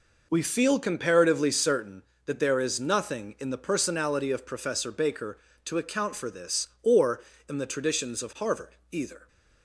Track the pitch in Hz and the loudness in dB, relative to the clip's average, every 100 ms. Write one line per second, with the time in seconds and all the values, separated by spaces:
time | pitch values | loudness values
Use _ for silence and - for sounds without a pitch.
0 | _ _ _ 165 - - 262 277 202 170 | _ _ _ 0 0 2 4 4 0 -2
1 | 165 170 165 147 147 131 160 135 107 95 | 4 6 8 6 2 2 2 0 -2 -16
2 | _ _ - - 143 131 127 113 139 202 | _ _ -8 -2 2 2 0 -2 0 0
3 | - 127 101 - 135 127 - 196 - 165 | 0 -8 -10 -10 -8 -6 -2 0 0 0
4 | 151 143 139 127 - 123 139 117 123 107 | -2 -2 -2 -4 -6 -8 -6 -4 -6 -2
5 | 156 139 110 101 _ _ - 165 160 214 | -2 -2 -10 -12 _ _ -6 -6 -4 -6
6 | 208 - 120 92 87 - - _ 226 233 | -6 -6 -10 -10 -6 -6 -6 _ 4 6
7 | 131 117 - - - 143 131 143 147 - | 6 0 -10 -20 -8 -6 -4 -2 -2 -2
8 | 127 117 117 - 214 160 - _ _ 175 | -4 -8 -10 -6 -4 -4 -6 _ _ -6
9 | 117 - - _ _ _ | -6 -10 -20 _ _ _